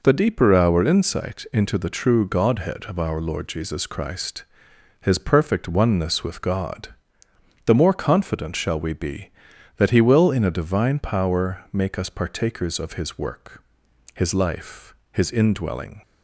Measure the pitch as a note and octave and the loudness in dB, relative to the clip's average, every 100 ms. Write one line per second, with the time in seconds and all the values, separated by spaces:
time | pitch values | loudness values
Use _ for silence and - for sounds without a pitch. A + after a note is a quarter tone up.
0 | - C#3 A3 A3 A2+ F#2 F2 E2+ A2 G3 | 4 4 0 4 6 6 6 4 4 2
1 | F#3 - - - - A2 G2+ F#2 E2 - | 2 -4 -8 -12 -4 -2 0 -2 -4 -2
2 | B2+ A#2 F#2+ F#2 G#2+ A2+ D#2+ - - F2 | 2 2 2 2 0 0 -6 -10 -8 -4
3 | D#2+ D#2+ E2 E2 D#2+ E2 D#2 D#2 - - | -2 -2 -4 -6 -6 -8 -8 -8 -8 -8
4 | C#2+ F2 - - - _ _ _ _ _ | -8 -8 -10 -12 -18 _ _ _ _ _
5 | - F#2 - D3 D3+ F#2+ - E2+ A#2 F#2+ | -2 0 2 2 2 -4 -2 0 2 2
6 | D#2+ - E2+ - F2+ F#2 D#2+ - - - | -2 -6 -6 -6 -4 -4 -6 -10 -16 -20
7 | _ _ _ _ _ _ - A#2 F3 F#3 | _ _ _ _ _ _ 2 6 4 2
8 | - F3+ - - D#2+ - - D#2+ E2 D#2 | 2 0 0 -6 -6 -6 -4 -2 -4 -4
9 | D2+ C#2 - _ - - - _ G#2 A#2+ | -8 -8 -14 _ -20 -20 -20 _ 4 6
10 | A2+ C#3 F3 C3 G2 E2+ D#2+ F#2+ B2 C#3+ | 6 6 4 2 0 0 -2 0 0 -2
11 | - G2 F#2+ F2+ F#2 F#2 - G2 F#2+ - | -4 -2 0 0 -2 -6 -6 -4 -2 -4
12 | F2+ - F2 - A2+ - F2 - D#2+ - | -8 -6 -8 -4 -4 -2 -6 -6 -8 -6
13 | D#2 - C#2 A#1+ - - _ _ _ _ | -8 -6 -8 -8 -20 -20 _ _ _ _
14 | - - F2+ F#2+ F2+ D#2 - - - _ | -20 -4 -2 0 -2 -4 -12 -20 -20 _
15 | _ - F2+ A#2+ A2 G2 F2+ B1 G1+ - | _ -4 -2 2 2 0 -4 -6 -10 -16
16 | _ _ | _ _